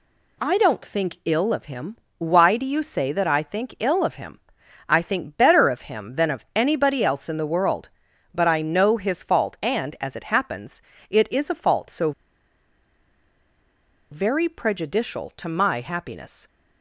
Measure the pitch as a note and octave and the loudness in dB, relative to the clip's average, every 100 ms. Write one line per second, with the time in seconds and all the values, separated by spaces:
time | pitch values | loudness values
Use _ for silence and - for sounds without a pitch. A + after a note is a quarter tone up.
0 | _ _ _ _ C4 G4+ G4+ G#3 - G#3 | _ _ _ _ -2 2 2 2 -4 -4
1 | F#3 - - D#3 G#3 D#3+ - B2 D#3 A#3 | -4 -4 -2 0 0 -2 -6 -10 -10 -14
2 | _ _ E3 F3 E3+ G#3+ C4 C#4+ D4 - | _ _ 4 6 6 4 -2 -4 -2 -2
3 | C3+ E3+ F3 D3 D#3 G#3 B3+ - A#3+ F4+ | -2 0 0 0 -2 -8 -8 -4 0 0
4 | G3 - F2 - _ _ _ - - D#3+ | 0 -4 -14 -14 _ _ _ -20 0 0
5 | F3 F#3+ C#3+ - C4 E4+ D#3+ B2 - A#2 | 2 -6 -6 4 6 8 4 0 -8 -10
6 | G2+ C3+ D#3+ C3 - G#3 C4 D4+ C#4 C#4 | -8 0 0 0 -4 -2 0 2 0 2
7 | F3+ C#3 - D#3 D#3 E3+ F#3+ F#2+ - _ | 0 0 -4 -4 -2 0 0 -2 -8 _
8 | _ _ _ - E3+ D#3+ D#3 F3 G3+ A3 | _ _ _ 0 2 2 0 4 4 2
9 | F#3+ F3+ - E3+ G2 - A3+ B3+ C#3 - | -2 -4 0 0 0 -4 -4 -2 -4 -6
10 | C3+ - - A3+ - G2 G#2 - _ - | -8 -8 -2 -2 -2 -10 -12 -16 _ -20
11 | - G#3 A3 B3 D4 E4+ F#3+ A#2 - - | 0 0 2 -2 -4 -2 0 0 -2 -4
12 | D#3+ C#3+ _ _ _ _ _ _ _ _ | -2 -4 _ _ _ _ _ _ _ _
13 | _ _ _ _ _ _ _ _ _ _ | _ _ _ _ _ _ _ _ _ _
14 | _ D3 G3 D4 E4+ - A3 F#3+ D#3 G3 | _ -4 -2 0 -2 -2 -4 -2 -2 -2
15 | A#3 - D2+ - E3 E3 G3 B2 B2 F3 | -2 -8 -10 -10 -6 0 0 0 -4 -8
16 | D#3 F2 - - - _ _ _ | -8 -12 -12 -12 -14 _ _ _